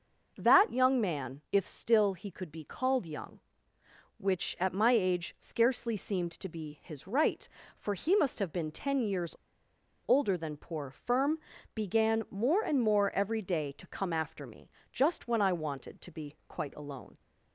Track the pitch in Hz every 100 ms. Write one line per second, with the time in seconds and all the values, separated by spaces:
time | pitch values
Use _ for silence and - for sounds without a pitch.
0 | _ _ _ - 196 285 415 247 254 269
1 | 202 147 131 143 _ 196 - - - 220
2 | 202 185 202 - 170 160 147 - 254 262
3 | 170 143 - - _ _ _ _ _ -
4 | _ _ 190 185 - - 185 196 226 240
5 | 185 180 170 - - - 240 247 233 220
6 | - 190 170 - 180 165 151 147 - 147
7 | - 247 294 139 - - - _ - 202
8 | - 403 285 - 185 180 156 - 277 277
9 | 220 190 170 - _ _ _ _ _ _
10 | - 269 208 180 156 147 - 160 139 -
11 | - 247 277 311 - - - - 202 220
12 | 220 226 - 196 240 370 370 285 220 208
13 | 202 - 196 220 190 165 147 - - -
14 | 185 165 156 - 131 76 73 _ _ -
15 | 294 - - 233 196 175 151 139 - -
16 | - 160 151 - _ - 147 - 147 135
17 | - - _ _ _